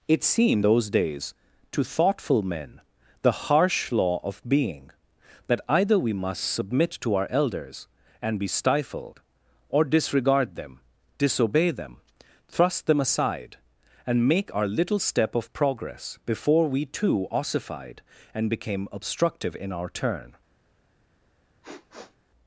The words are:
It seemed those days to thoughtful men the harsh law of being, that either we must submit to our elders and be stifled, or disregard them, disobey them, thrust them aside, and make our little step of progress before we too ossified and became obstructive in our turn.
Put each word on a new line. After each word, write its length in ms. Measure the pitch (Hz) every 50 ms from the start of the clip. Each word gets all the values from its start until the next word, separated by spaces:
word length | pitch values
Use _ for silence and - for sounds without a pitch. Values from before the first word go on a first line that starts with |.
| _
It 160 | - 160 156 -
seemed 420 | - - - 233 220 127 104
those 280 | 101 104 113 120 110 104
days 440 | 104 107 90 80 73 71 - - - _ _ _ _ _ _ _
to 120 | - 151 127
thoughtful 580 | - - - 165 190 196 - - - 139 113
men 380 | 95 95 87 80 71 62 60 - _ _ _ _ _ _ _ _
the 280 | - 123 110 - - -
harsh 420 | 147 151 175 185 - - - -
law 280 | 123 110 95 90 87 - -
of 180 | 95 98 - _
being, 420 | 120 135 147 135 98 78 69 67 - _ _ _ _ _ _ _ - - - _
that 120 | - 120 113 -
either 320 | - 135 170 202 196 220 190
we 140 | 139 113 104
must 380 | 98 92 92 95 - - -
submit 400 | - - 107 95 120 131 165 170 - -
to 140 | - 117 104
our 120 | 95 95 -
elders 580 | - 139 151 123 92 82 71 67 67 - - _ _ _ _ _ _ _
and 180 | - 110 110 98
be 80 | 101
stifled, 720 | 95 - - - 131 135 151 143 - - 73 64 53 - - _ _ _ _ _ _ _ _ _ _
or 140 | - 147 160
disregard 720 | 135 147 160 - - - 139 120 135 135 139 131 101 87
them, 240 | 85 76 67 65 - _ _ _ _ _ _ _
disobey 520 | _ 143 139 - - 120 107 107 151 175 175
them, 280 | 135 101 78 64 60 - _ _ _ _ - _ _ _ _
thrust 380 | _ - - 175 180 - - -
them 140 | - 151 147
aside, 580 | 135 - - - 139 117 90 71 62 - - _ _ _ _ _ _ _ _ _ _
and 220 | 127 120 120 120
make 260 | 127 160 190 202 - -
our 140 | 101 107
little 320 | 101 104 135 170 - 208 202
step 360 | - - - 123 110 - -
of 160 | 120 - - _
progress 640 | - 147 139 131 110 87 73 - - - - - _ _
before 440 | - 113 - - 147 151 165 165
we 180 | 147 131 135 151
too 400 | 131 - - 214 196 131 98 95 -
ossified 720 | - 127 143 - - 135 - - 85 71 67 62 58 - _ _ - - - _ _
and 160 | 110 113 107
became 380 | 113 107 - 110 101 95 98 -
obstructive 640 | - 98 - - - - 170 165 - _ - 90 82
in 160 | - 98 98
our 180 | 95 85 90 90
turn. 460 | _ - - 123 98 73 60 62 - _ _ _ _ _ _ _ _ _ _ _ _ _ _ _ _ _ _ _ _ _ _ _ _ _ _ - - - _ _ - - - _ _ _ _ _ _ _ _